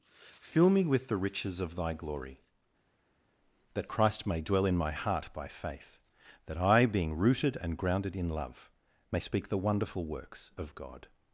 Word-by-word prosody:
Fill 175 +4 +3
me 195 0 +5
with 130 -5 +1
the 110 - +1
riches 100 -1 -3
of 85 -3 -5
Thy 80 -2 -2
glory, 75 -5 -9 1.3
that - - -4
Christ 110 0 +2
may 80 - -1
dwell 95 +4 +2
in 90 -2 +3
my 75 -3 0
heart 75 - -3
by - - -8
faith, - - -10 0.5
that 80 - -8
I 105 +7 +7
being 90 -8 -1
rooted 125 - +3
and 85 -2 -5
grounded 95 +1 -1
in 85 -2 -2
Love 75 -6 -7 0.4
may - - 0
speak - - -1
the 95 -1 -1
wonderful 105 -4 -1
Works 80 - -8
of - - -9
God. - - -14
95 Hz, 170 wpm, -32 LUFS, 80-110 Hz, 1.3 s, I